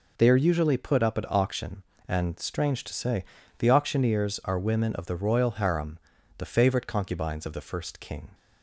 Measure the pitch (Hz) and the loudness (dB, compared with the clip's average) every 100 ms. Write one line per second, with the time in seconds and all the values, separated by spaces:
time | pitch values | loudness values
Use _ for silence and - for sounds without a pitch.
0 | _ - 117 127 156 170 160 131 - 135 | _ 4 6 6 4 4 2 0 0 2
1 | 113 110 - 101 95 - - 98 _ _ | 2 0 0 0 0 -4 -8 -10 _ _
2 | - 92 87 85 - - 147 131 - - | -4 -2 -2 -4 -8 -2 -2 -2 -6 -6
3 | 127 113 - - _ _ 117 135 - 143 | -2 -2 -6 -20 _ _ 4 4 2 0
4 | 127 107 104 - - 92 101 113 113 - | 2 2 -2 -4 -4 -2 0 0 0 -4
5 | 90 87 101 120 123 104 98 80 76 78 | -6 -4 0 0 0 0 -2 -2 -4 -12
6 | _ _ _ - - - 127 127 - 104 | _ _ _ -12 -2 2 4 2 -2 -4
7 | 95 85 80 78 78 76 - 90 - - | -2 -4 -4 -4 -6 -10 -8 -8 -8 -16
8 | - 76 - - _ _ | -10 -10 -10 -20 _ _